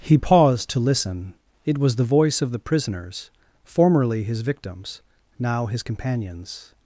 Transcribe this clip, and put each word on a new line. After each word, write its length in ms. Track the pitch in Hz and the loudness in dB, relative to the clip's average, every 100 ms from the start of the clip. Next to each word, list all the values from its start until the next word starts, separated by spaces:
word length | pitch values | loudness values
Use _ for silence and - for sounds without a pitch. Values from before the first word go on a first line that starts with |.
He 140 | - 151 | 4 2
paused 540 | - 180 147 123 - | 6 6 6 2 -2
to 80 | 127 | -2
listen; 560 | 120 135 101 90 95 - _ _ | 0 0 -2 -8 -10 -16 _ _
it 140 | - 143 | -4 0
was 180 | 139 | 0
the 160 | 117 117 | 0 2
voice 300 | 143 156 - | 2 2 0
of 80 | 135 | -4
the 80 | 117 | -4
prisoners, 720 | - 156 - 92 87 - - _ _ _ | -2 -2 -2 -8 -10 -16 -18 _ _ _
formerly 600 | _ - 175 160 123 113 | _ 4 4 6 2 -2
his 180 | 104 113 | -4 -4
victims, 640 | 117 147 95 87 98 - _ _ _ - | -4 -6 -10 -12 -14 -16 _ _ _ -6
now 300 | 123 120 113 | -2 -2 -2
his 160 | 117 | -6
companions. 880 | - 107 131 123 98 87 92 - - _ | -6 -6 -4 -4 -6 -10 -14 -18 -20 _